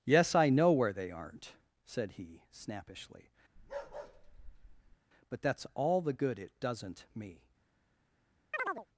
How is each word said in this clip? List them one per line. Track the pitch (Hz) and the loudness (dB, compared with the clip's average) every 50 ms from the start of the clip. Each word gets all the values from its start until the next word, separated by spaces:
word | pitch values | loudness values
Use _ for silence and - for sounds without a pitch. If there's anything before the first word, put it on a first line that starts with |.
| _ | _
"Yes, | 123 139 165 165 - - | 6 6 6 6 6 6
I | 175 156 143 | 6 6 6
know | 131 143 165 175 | 6 8 8 6
where | 165 131 120 104 92 | 6 6 4 0 0
they | 98 92 90 | -4 -6 -6
aren't," | 87 82 80 76 - - - - - _ _ _ _ _ _ | -8 -10 -12 -12 -14 -16 -18 -20 -20 _ _ _ _ _ _
said | - - 127 110 95 - | -8 -6 -6 -6 -6 -8
he, | - 90 82 82 82 _ _ | -14 -14 -14 -16 -20 _ _
snappishly, | - - - - 107 101 - - 95 - - - - - - _ _ _ _ _ _ - - - 539 571 - - - - - - - - - - - - - - - - - - - - _ _ - _ _ _ _ _ _ _ | -20 -14 -12 -10 -10 -12 -12 -14 -18 -18 -18 -18 -20 -20 -20 _ _ _ _ _ _ -20 -18 -12 -12 -12 -12 -12 -14 -16 -16 -16 -20 -20 -20 -20 -20 -16 -16 -16 -16 -16 -20 -20 -20 -20 _ _ -20 _ _ _ _ _ _ _
"but | 127 - | -12 -2
that's | - 143 123 - - - _ | -2 -2 -2 -2 -8 -12 _
all | - 135 160 180 185 | -2 0 2 2 2
the | 170 151 | 0 -2
good | 131 127 143 135 117 | -2 0 -2 -2 -2
it | 92 95 - _ _ | -4 -10 -16 _ _
doesn't | - 123 120 107 107 95 87 - - _ _ | -6 -6 -6 -6 -10 -12 -12 -14 -18 _ _
me. | 113 104 98 85 80 _ _ _ _ _ _ _ _ _ _ _ _ _ _ _ _ _ _ _ _ _ _ - 554 494 427 370 233 202 _ _ | -12 -12 -12 -16 -20 _ _ _ _ _ _ _ _ _ _ _ _ _ _ _ _ _ _ _ _ _ _ -8 -6 -4 -6 -6 -8 -10 _ _